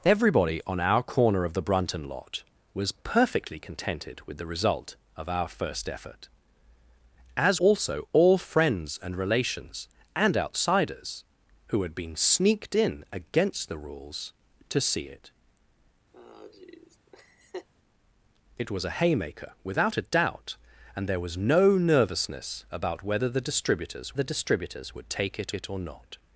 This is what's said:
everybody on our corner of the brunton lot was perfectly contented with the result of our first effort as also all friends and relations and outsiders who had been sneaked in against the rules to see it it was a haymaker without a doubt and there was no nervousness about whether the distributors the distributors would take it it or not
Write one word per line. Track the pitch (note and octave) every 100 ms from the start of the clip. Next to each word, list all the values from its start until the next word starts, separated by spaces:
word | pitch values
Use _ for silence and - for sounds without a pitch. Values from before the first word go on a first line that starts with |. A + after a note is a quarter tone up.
everybody | G3 G#3 A3+ B2+ E2 E2
on | - F2+
our | F2+ A2
corner | - - A#2 G2
of | F2
the | E2
brunton | E2 F#2 F2+ E2+ C#2
lot | C2 - - - _ _
was | G2 G2+
perfectly | - - A3+ B3+ - - -
contented | - D#2+ - E2 - -
with | - D2
the | E2
result | E2+ G#2 D2 - - _
of | - D#2+
our | F2 E2
first | - E2 C#2+ -
effort | C2+ - A1 - _ _ _ _ _ _ _ _ _ - -
as | D#3+ F#3
also | F3+ G3+ - D2 -
all | D3 F3+ F#3
friends | - D#3+ D#3+ G2 D2+ -
and | F2+ F2+
relations | F#2+ A#2 B2+ - - - - _ _
and | D#3+ G#3+ A2
outsiders | D#2 - - F#3+ D#3+ - - - _ _ _ _ -
who | A2+
had | F2
been | D#2+ E2
sneaked | D#2+ - - F#3+ G#3+ -
in | G#3 G3+ D2 -
against | F#2+ - D3+ G3 - -
the | D#2+
rules | C#2+ C#2+ C#2+ D2 - _ _ _ _
to | C#3+
see | - - C#2
it | - - _ _ _ _ _ _ _ _ B2+ A#2 A2 G#2 G2+ F#2 - - _ _ - _ _ _ F4+ - _ _ _ _ _ _ _ _ -
it | A#2+
was | G2
a | F2+ -
haymaker | F3 C#3 D2+ - - -
without | F#2 G#2+ G3+ -
a | -
doubt | E3 C#3+ - - - - - -
and | - G2
there | F#2
was | F2 E2+
no | G#2+ E3 G3 G3
nervousness | E3+ D3 G2+ F#2 - C#2 - - -
about | F2 F2+ E2
whether | G2 G#2 B2
the | C3
distributors | B2+ - - F#2 E2 - B1+
the | -
distributors | C3 - - G#2+ E2 - C2
would | - -
take | - G2 -
it | G2+
it | G2 -
or | F#2+
not | E2+ C#2 _ - _